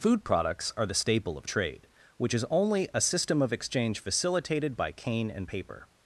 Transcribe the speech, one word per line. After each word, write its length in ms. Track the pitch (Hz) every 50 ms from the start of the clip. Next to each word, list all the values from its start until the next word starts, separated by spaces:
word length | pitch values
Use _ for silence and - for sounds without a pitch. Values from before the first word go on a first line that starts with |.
Food 220 | - 220 240 208 -
products 500 | - 101 85 82 82 85 - - - -
are 120 | - 113
the 80 | 92 -
staple 420 | - - 120 110 113 104 90 78
of 80 | 69
trade, 460 | - - - 113 92 76 - - - _ _ - - - _
which 160 | - 127 113
is 120 | 120 117 113 -
only 380 | 160 175 202 214 214 196 180 - -
a 60 | 120
system 420 | - - - 175 - - 170 151
of 80 | 139 117
exchange 480 | 117 113 - - - 135 117 113 104 -
facilitated 760 | - 101 - - - 180 180 180 - - 160 151 147 151 123
by 160 | 107 85 78
cane 360 | 78 - - 127 113 113 113 107
and 200 | - 101 92
paper. 400 | - - 95 87 - 52 - - _ _ _ _